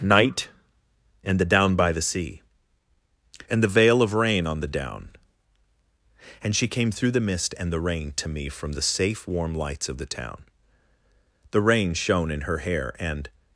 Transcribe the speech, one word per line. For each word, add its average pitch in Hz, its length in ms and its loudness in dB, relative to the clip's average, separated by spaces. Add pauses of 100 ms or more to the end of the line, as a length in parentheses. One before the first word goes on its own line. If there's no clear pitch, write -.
NIGHT, 104 480 4 (720)
and 95 140 0
the 92 80 4
down 98 300 4
by 87 160 2
the 82 100 -2
sea, 82 400 -6 (1080)
And 113 100 2
the 104 120 2
veil 113 280 6
of 104 140 2
rain 107 320 2
on 78 120 -4
the 73 80 -4
down; 62 440 -8 (1300)
And 104 140 -2
she 123 120 0
came 117 220 0
through 123 220 0
the 123 100 2
mist 95 380 -2
and 87 120 -4
the 82 80 -2
rain 80 340 -4
to - 140 -6
me 73 220 -6
From 73 220 -8
the 73 100 -6
safe - 460 -2
warm 85 260 -2
lights 73 360 -6
of 65 100 -8
the - 80 -10
town. - 380 -12 (1040)
The 107 100 4
rain 104 320 4
shone 85 380 0
in 73 100 -4
her 80 180 -4
hair, 71 380 -4
And 76 320 -6 (260)